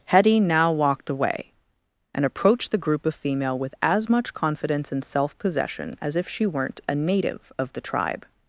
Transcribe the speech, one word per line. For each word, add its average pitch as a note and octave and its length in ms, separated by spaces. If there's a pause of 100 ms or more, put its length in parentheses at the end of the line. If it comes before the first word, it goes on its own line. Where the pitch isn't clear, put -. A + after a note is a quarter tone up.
Hetty G#3+ 340
now E3 320
walked D3 380
away, C3+ 440 (600)
and C#3+ 120
approached - 460
the G#3+ 60
group D3+ 280
of D#3 100
female C3+ 420
with C3+ 240
as G#3+ 280
much A#3+ 240
confidence D3+ 580
and C3+ 120
self C#3+ 340
possession C3 640
as D3 140
if F3+ 120
she - 180
weren't C#3+ 420
a C#3+ 80
native E3+ 640
of C3 160
the A#2+ 80
tribe. G2 440 (240)